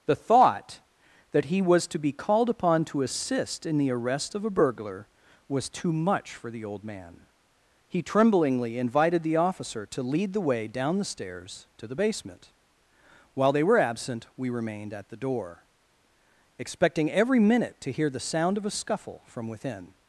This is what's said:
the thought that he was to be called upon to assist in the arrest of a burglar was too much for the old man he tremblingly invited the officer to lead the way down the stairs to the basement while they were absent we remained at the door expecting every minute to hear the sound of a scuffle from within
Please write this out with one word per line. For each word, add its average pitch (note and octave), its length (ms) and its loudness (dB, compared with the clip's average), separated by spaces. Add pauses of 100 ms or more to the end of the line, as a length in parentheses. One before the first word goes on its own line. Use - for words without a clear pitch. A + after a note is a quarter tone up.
the D3 80 2
thought G3 640 4 (520)
that D3 140 4
he F3+ 160 0
was F3 260 4
to - 120 -6
be D3 120 0
called A3 380 2
upon E3 360 2
to C#3+ 180 -2
assist - 640 -4
in D#3+ 120 0
the C#3 140 2
arrest B2 440 -4
of G3+ 80 -6
a A3 60 -4
burglar A#2 580 0 (400)
was C3+ 220 -4
too - 240 -2
much D#3+ 400 -2
for - 160 -12
the A2+ 160 -10
old G2+ 180 -8
man F#2+ 440 -14 (600)
he F3+ 140 -4
tremblingly C#3+ 760 2
invited D3 440 2
the D#3+ 140 -2
officer D#3+ 500 -2
to - 160 -8
lead E3 320 -2
the G#3+ 80 0
way A#2+ 260 0
down C3 300 -2
the G3+ 80 -2
stairs F2+ 600 -12 (100)
to A2+ 100 -12
the B2 80 -10
basement F#3+ 580 -4 (840)
while C3+ 180 4
they D3 120 2
were A3+ 140 4
absent A#2+ 480 -2 (100)
we C3 120 -4
remained A2 460 -6
at G2+ 160 -14
the A#2 60 -16
door A2 500 -6 (920)
expecting D#3+ 520 0
every A#3 300 2
minute G#3+ 420 4
to C#3 100 -6
hear D3+ 180 0
the B2+ 100 -8
sound F3 380 -2
of G3+ 80 -8
a G#3+ 40 -4
scuffle - 560 -8
from A2+ 220 -10
within G#2+ 460 -10 (140)